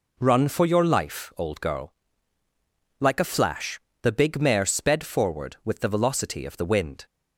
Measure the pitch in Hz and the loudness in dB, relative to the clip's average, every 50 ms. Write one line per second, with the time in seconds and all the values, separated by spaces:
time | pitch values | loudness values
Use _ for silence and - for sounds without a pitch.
0 | _ _ _ _ 123 127 120 127 143 147 - - 175 165 170 175 170 170 143 101 | _ _ _ _ 2 4 4 4 4 0 2 0 2 2 4 2 2 4 2 2
1 | 78 73 - - - - _ - 87 78 76 - - 82 73 67 67 - _ _ | 0 -2 -10 -14 -16 -14 _ -8 -6 -6 -6 -6 -4 -4 -4 -4 -8 -12 _ _
2 | _ _ _ _ _ _ _ _ _ _ _ _ _ _ _ _ _ _ _ _ | _ _ _ _ _ _ _ _ _ _ _ _ _ _ _ _ _ _ _ _
3 | 135 135 131 - 175 - - - 120 85 71 - - - - - _ _ _ _ | 0 2 2 2 -2 -2 0 0 0 0 0 -6 -10 -10 -10 -14 _ _ _ _
4 | - 123 110 - 147 156 - 143 151 143 113 101 98 - - - - 143 151 156 | -2 -2 2 2 0 2 2 0 2 2 4 2 2 0 -2 0 2 0 0 0
5 | - - - 147 110 92 80 76 69 64 - _ _ 110 107 - - 107 101 104 | -2 -4 0 0 0 0 -2 -6 -10 -10 -12 _ _ -6 -4 -2 -2 -2 0 0
6 | 110 131 139 - - - - - 65 69 - - 87 85 110 101 87 73 67 - | 0 0 0 -4 -6 -6 -8 -10 -10 -10 -6 -6 -2 0 0 0 0 -2 -10 -16
7 | - _ _ _ _ _ _ | -20 _ _ _ _ _ _